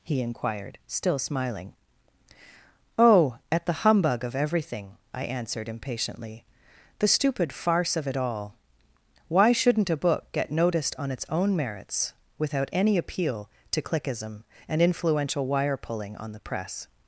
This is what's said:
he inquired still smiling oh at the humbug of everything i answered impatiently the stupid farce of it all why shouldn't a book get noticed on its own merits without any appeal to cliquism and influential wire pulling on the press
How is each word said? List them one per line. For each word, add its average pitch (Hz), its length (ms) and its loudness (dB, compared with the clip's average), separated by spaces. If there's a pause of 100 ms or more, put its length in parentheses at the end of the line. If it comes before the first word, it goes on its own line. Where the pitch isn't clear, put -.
he 139 180 0
inquired 110 560 -4 (100)
still 156 320 -2
smiling 120 540 -4 (1200)
oh 196 400 6 (140)
at 165 140 0
the 165 160 -2
humbug 165 420 4
of 123 120 -6
everything 135 640 -4 (160)
i 127 120 -6
answered 113 440 -6
impatiently 113 760 -8 (540)
the 214 80 4
stupid 202 460 2
farce 170 420 0
of 147 120 -2
it 131 100 -2
all 110 380 -4 (720)
why 202 240 6
shouldn't 233 380 4
a 160 80 2
book 165 360 2
get - 180 -2
noticed 165 460 2
on 139 140 -4
its 131 180 -6
own 190 260 2
merits 113 580 -4 (240)
without 143 360 -2
any 202 240 4
appeal 139 540 -2 (220)
to 156 100 -2
cliquism 110 600 -4 (220)
and 156 140 0
influential 151 680 2
wire 139 300 0
pulling 104 400 -8
on 110 160 -10
the 107 80 -12
press - 480 -8 (200)